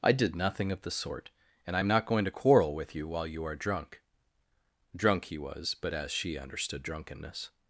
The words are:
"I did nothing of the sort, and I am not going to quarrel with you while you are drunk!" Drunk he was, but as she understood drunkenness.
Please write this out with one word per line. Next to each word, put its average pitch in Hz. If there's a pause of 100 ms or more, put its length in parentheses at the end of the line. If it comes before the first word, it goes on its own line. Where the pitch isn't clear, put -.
"I 110
did 127
nothing 95
of 95
the -
sort, - (360)
and 87
I 92
am 98
not 110
going 110
to 95
quarrel 98
with 78
you 78
while 82
you 80
are 78
drunk!" 85 (920)
Drunk 95
he 78
was, 73
but 82
as 76
she 80
understood 69
drunkenness. - (200)